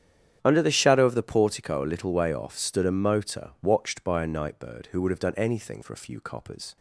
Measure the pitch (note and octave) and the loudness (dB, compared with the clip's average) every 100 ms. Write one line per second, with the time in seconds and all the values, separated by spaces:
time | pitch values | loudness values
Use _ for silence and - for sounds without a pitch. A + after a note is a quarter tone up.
0 | _ _ _ _ B2+ D#3 D#3 C#3 C#3 C3+ | _ _ _ _ 4 4 4 4 6 6
1 | B2+ A#2+ - A2+ G#2+ - - D2 D2 E2+ | 6 2 0 2 2 0 -4 -2 -2 -2
2 | F#2+ F2 E2+ C#2 A1 - - G2+ F#2 F#2 | -2 0 0 -2 -6 -6 -4 0 0 0
3 | G2+ G#2 G#2 - - _ G2 G#2+ - - | 2 0 -2 -12 -14 _ 2 2 0 -6
4 | - E2+ E2 D#2 D2+ - A#1+ A#1 - F#2 | -2 -2 -2 -4 -6 -8 -14 -14 -6 -2
5 | F#2 F2+ F#2 - A2+ A#2 - - - - | -2 0 -2 -2 -2 -2 -6 -14 -12 -14
6 | - A#2 - A1+ - - - - | -12 -12 -12 -12 -12 -14 -16 -16